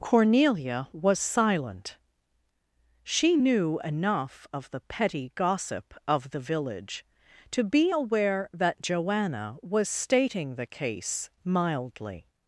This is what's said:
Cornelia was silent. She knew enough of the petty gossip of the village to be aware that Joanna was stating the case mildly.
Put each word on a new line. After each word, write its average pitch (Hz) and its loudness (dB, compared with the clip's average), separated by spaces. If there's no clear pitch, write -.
Cornelia 220 4
was 185 2
silent. 147 0
She 339 2
knew 220 4
enough 156 -2
of 139 -8
the 131 -8
petty 147 -4
gossip 180 -2
of 139 0
the 151 -6
village 127 -6
to 247 0
be 294 4
aware 214 0
that 175 0
Joanna 170 -2
was 202 -2
stating 196 0
the 120 -6
case - -6
mildly. 127 -2